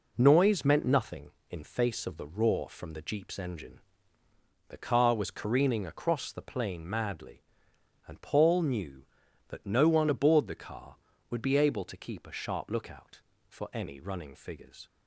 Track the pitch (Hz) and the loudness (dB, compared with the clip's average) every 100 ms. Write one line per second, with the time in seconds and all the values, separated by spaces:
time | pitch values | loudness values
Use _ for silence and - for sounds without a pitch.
0 | _ - 131 160 196 202 139 147 - 131 | _ 6 8 8 6 2 2 2 4 0
1 | - 73 71 _ _ 82 73 - 123 - | 0 -12 -14 _ _ -10 -6 -2 -2 -2
2 | - 80 76 92 113 90 73 - 82 78 | -8 -8 -10 0 2 2 -4 -10 -10 -10
3 | - 107 - - 90 82 64 64 _ _ | -8 -10 -8 -8 -6 -8 -12 -18 _ _
4 | _ _ _ _ _ _ _ - - 120 | _ _ _ _ _ _ _ -16 0 4
5 | 123 113 98 - 104 127 139 113 90 - | 4 2 -2 -4 -2 2 2 0 -4 -4
6 | - 156 - - - 131 110 87 82 110 | -2 -2 -4 -12 -8 -4 -4 -4 -6 -4
7 | 107 92 64 58 _ _ _ _ _ _ | -4 -6 -12 -18 _ _ _ _ _ _
8 | - 78 - 143 160 180 160 120 78 67 | -16 -16 0 4 4 4 0 -2 -4 -10
9 | - _ _ _ _ - 95 113 160 160 | -20 _ _ _ _ -10 -2 2 4 4
10 | 151 127 147 160 104 82 - - - - | 2 2 4 4 2 -10 -10 -14 -14 -20
11 | _ _ _ 113 135 139 147 110 90 - | _ _ _ -6 0 2 2 0 -8 -10
12 | - 101 - - - 90 - 101 - 69 | -10 -10 -10 -10 -4 -4 -2 -6 -6 -18
13 | - - _ _ _ - - 117 82 69 | -20 -20 _ _ _ -10 -8 -6 -8 -8
14 | 85 95 73 69 - 78 67 - - _ | -8 -8 -8 -14 -14 -12 -14 -20 -20 _